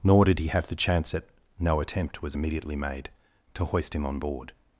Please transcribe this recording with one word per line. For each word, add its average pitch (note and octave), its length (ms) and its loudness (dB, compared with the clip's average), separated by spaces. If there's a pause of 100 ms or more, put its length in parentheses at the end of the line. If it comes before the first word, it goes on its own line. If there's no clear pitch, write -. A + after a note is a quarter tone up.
Nor G2 220 8
did F#2+ 140 4
he D#2+ 80 -2
have E2 200 0
the F2+ 80 -6
chance E2+ 380 0
at. E2 120 -6 (360)
No D#2+ 200 2
attempt E2+ 400 -4
was D2 160 -4
immediately D2+ 420 -4
made C#2 320 -8 (460)
to F2+ 100 -2
hoist E2+ 300 -2
him D2 120 -2
on C#2 140 -4
board. C2+ 320 -8 (280)